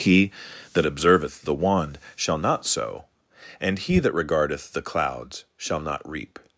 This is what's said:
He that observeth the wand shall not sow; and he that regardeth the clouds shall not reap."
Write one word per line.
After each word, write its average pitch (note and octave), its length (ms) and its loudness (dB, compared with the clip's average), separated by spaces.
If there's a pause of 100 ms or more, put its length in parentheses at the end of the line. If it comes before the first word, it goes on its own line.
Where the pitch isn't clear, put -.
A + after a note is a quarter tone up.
He G2 300 6 (420)
that E2 120 2
observeth D2 560 2
the D2+ 120 -2
wand D#2+ 440 0 (180)
shall E2 220 -2
not F#2+ 280 -2
sow; - 400 -4 (540)
and F#2+ 180 0
he F3+ 220 2
that C3 140 2
regardeth D2+ 600 0
the C#2+ 100 -6
clouds C2+ 640 -4 (120)
shall E2 240 -4
not D2+ 280 -6
reap." D2 300 -12 (180)